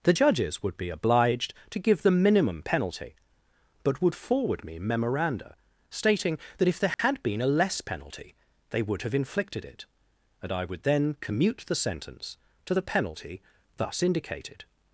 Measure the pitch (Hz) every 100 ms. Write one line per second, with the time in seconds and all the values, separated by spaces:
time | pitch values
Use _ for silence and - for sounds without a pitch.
0 | - 175 285 156 87 - 98 - 90 78
1 | 113 120 120 123 - - - 202 220 190
2 | 196 180 196 208 123 80 - 160 95 -
3 | - _ _ _ _ _ _ _ 143 131
4 | 180 - - 269 220 92 80 82 101 117
5 | 117 135 165 110 - - _ _ _ -
6 | 214 208 180 160 - - 180 - 190 -
7 | 247 277 - 104 131 147 190 - - 85
8 | 73 - - _ _ _ _ 110 107 95
9 | 120 131 135 - 202 107 67 69 - _
10 | _ _ _ _ 90 92 90 90 139 147
11 | 147 147 - 107 190 - - - 117 80
12 | - 64 - - _ _ - 180 - 202
13 | 98 78 76 92 _ _ _ - 95 -
14 | 180 165 - 71 - - - _ _